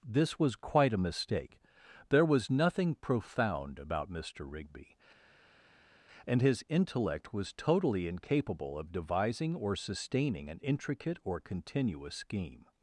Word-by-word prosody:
This 145 +6 +2
was 145 -9 +3
quite 140 0 +4
a 95 -4 +2
mistake. 85 -1 -3 0.5
There 145 +4 +8
was 140 -10 +3
nothing 170 +4 +3
profound 70 - -1
about 75 +6 -4
Mister 80 -3 -9
Rigby; 75 +1 -14 1.3
and 125 0 +3
his 130 -6 +4
intellect 150 - 0
was 100 -4 -4
totally 155 - +2
incapable 90 - -2
of 80 +2 -10
devising 110 - -1
or 100 - -2
sustaining 110 - -2
an 80 +3 -11
intricate 145 +4 -2
or 90 -3 -3
continuous 90 - -4
scheme. 90 -11 -7
110 Hz, 125 wpm, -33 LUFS, -, 1.3 s, There